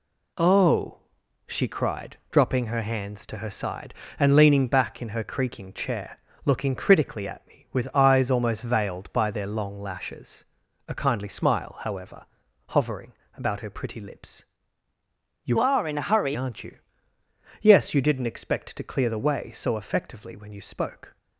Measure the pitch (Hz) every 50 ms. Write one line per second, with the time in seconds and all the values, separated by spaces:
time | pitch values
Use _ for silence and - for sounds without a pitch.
0 | _ _ _ _ _ _ _ - 165 180 190 202 190 160 123 95 - - - _
1 | _ _ _ _ _ _ _ _ _ - - - - - - - 127 104 78 73
2 | - - - _ _ _ - 147 131 - - 127 120 110 117 117 104 107 117 107
3 | 101 101 104 98 - - - 95 110 107 - - - 110 98 98 - - - -
4 | - - - - 139 139 139 147 156 151 147 139 135 120 - 135 123 - - -
5 | 120 110 104 117 107 - - - 131 123 - - 98 95 - - - - 123 104
6 | 95 - - _ _ _ _ _ - 143 131 - - 135 131 - - - 196 160
7 | 143 - - 110 101 92 - - _ _ - _ _ _ - 127 117 127 - 143
8 | 135 135 135 131 131 120 131 123 120 117 110 - - 117 120 110 104 98 90 90
9 | 98 - - 123 110 107 107 110 101 101 107 110 104 98 101 101 101 98 92 92
10 | - - - - - - - - - _ _ _ _ _ _ _ _ - 131 -
11 | - 139 120 101 101 101 - - 165 143 117 90 - - - - - 110 101 95
12 | 92 - - - - _ _ _ _ _ _ _ _ - - 151 123 117 107 95
13 | 107 127 _ _ _ _ _ - 127 117 101 101 - 104 - - - 117 - 113
14 | 101 98 - - - - - - _ _ _ _ _ _ _ _ _ _ _ _
15 | _ _ _ _ _ _ _ _ _ 139 120 226 233 262 285 247 175 156 147 147
16 | 131 - 214 220 165 135 143 120 131 127 113 - - - - _ _ _ _ _
17 | _ _ _ _ _ _ _ _ _ - - - - 208 208 143 - - - 143
18 | 127 151 143 131 127 117 - - - _ 131 120 - - - - 131 - - 139
19 | 127 117 113 107 117 147 143 117 - 110 107 - - 139 113 107 - - - 180
20 | - - - 107 - - 104 104 107 104 104 101 - - - - 165 113 - _
21 | - - _ _ _ _ _